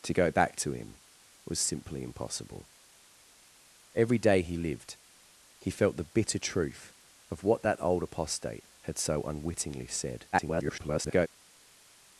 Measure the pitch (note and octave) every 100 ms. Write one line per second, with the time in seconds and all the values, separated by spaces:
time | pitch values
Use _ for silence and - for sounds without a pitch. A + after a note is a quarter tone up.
0 | - F2 E2+ F#2+ E2+ - D2+ B1 G#1 G1+
1 | - - - - - E2 - D2+ - D2
2 | A#1+ - A#1 - G1+ G1+ - - - -
3 | - - - - - - - - - -
4 | A2+ A#2+ A2 F#2+ E2 E2+ E2 B1+ - -
5 | - - - - - - G2 - G2+ -
6 | E2 A2+ G#2 G2 - F#2+ D2 - - -
7 | - - - F#2+ F#2+ A2+ G#2+ - E2 F2+
8 | E2 - E2 - C2 A1 - - - D2
9 | - D2+ - D2+ D#2 - - C#2 B1 -
10 | C#2+ A#1 - F#2 D#2+ E2 D2 - - D2+
11 | D2+ F2+ E2 - - - - - - -
12 | -